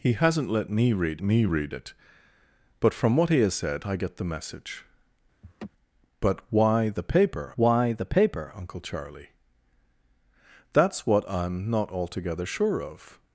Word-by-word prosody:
He 125 Hz, -, +3 dB
hasn't 160 Hz, -2 st, +2 dB
let 110 Hz, -1 st, -1 dB
me 115 Hz, +4 st, +2 dB
read 85 Hz, -4 st, -2 dB
me 110 Hz, +4 st, +3 dB
read 80 Hz, -7 st, -2 dB
it, -, -, -11 dB, 0.8 s
but -, -, +4 dB
from 115 Hz, +3 st, +2 dB
what 170 Hz, 0 st, +3 dB
he 155 Hz, -, +5 dB
has 100 Hz, -5 st, +3 dB
said, 70 Hz, +4 st, -4 dB
I 100 Hz, -1 st, -2 dB
get -, -, -6 dB
the -, -, -6 dB
message." 80 Hz, -4 st, -8 dB, 1.4 s
"But -, -, 0 dB
why 110 Hz, 0 st, +3 dB
the 100 Hz, -, -6 dB
paper 190 Hz, +3 st, +1 dB
why 120 Hz, 0 st, +4 dB
the 115 Hz, -, -6 dB
paper, 200 Hz, +3 st, +1 dB
Uncle 90 Hz, -3 st, -12 dB
Charlie?" -, -, -10 dB, 1.4 s
"That's -, -, +3 dB
what 105 Hz, 0 st, +3 dB
I'm 90 Hz, +2 st, -4 dB
not 110 Hz, -3 st, -1 dB
altogether 90 Hz, -1 st, -5 dB
sure 210 Hz, -, -1 dB
of. -, -, -14 dB
110 Hz, 155 wpm, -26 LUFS, 90-120 Hz, 1.4 s, he